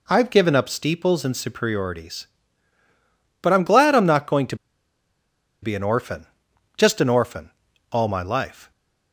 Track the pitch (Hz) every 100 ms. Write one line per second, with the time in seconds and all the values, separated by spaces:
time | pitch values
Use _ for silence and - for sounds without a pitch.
0 | - 196 247 202 175 139 120 - 139 170
1 | 185 175 131 123 123 - 117 104 95 85
2 | 85 - - _ _ _ _ _ _ _
3 | _ _ _ _ - 190 175 220 294 269
4 | 180 147 - 143 127 113 _ _ _ _
5 | _ _ _ _ _ _ 113 101 101 120
6 | - 80 - _ _ _ _ - 214 -
7 | 135 120 113 90 78 _ _ _ _ 120
8 | 110 95 90 127 101 - - _ _ _
9 | _